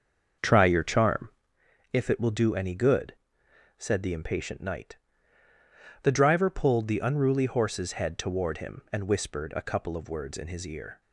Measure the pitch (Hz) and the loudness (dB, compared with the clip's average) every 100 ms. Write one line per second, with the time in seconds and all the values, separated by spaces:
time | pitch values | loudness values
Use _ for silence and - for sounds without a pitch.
0 | _ _ _ _ - 110 92 85 78 113 | _ _ _ _ 4 6 8 4 2 2
1 | 110 - - _ _ _ _ _ _ 127 | 2 0 -8 _ _ _ _ _ _ -2
2 | - 117 117 110 113 92 92 90 123 131 | 0 0 0 2 0 0 -4 2 2 2
3 | - - _ _ _ _ _ _ - 101 | -2 -18 _ _ _ _ _ _ -2 -2
4 | 95 82 80 90 - - 95 80 - - | 0 -4 -4 -4 -4 -8 -6 -8 -12 -20
5 | _ _ _ _ _ _ _ _ - - | _ _ _ _ _ _ _ _ -20 -2
6 | 139 131 143 170 190 - 143 117 110 107 | 0 4 4 6 2 2 2 2 2 0
7 | 120 147 135 135 131 123 107 - 87 - | 0 2 2 2 0 0 -2 -2 -8 -4
8 | 82 85 98 92 87 78 - 50 _ 107 | -6 -4 -4 -2 -2 -4 -10 -12 _ -6
9 | 95 101 - - 76 - - 98 - 82 | 0 -2 -2 -8 -6 -8 -4 -4 -4 -8
10 | 80 80 69 - 85 87 87 78 52 - | -6 -8 -6 -10 -10 -8 -8 -10 -12 -18
11 | _ | _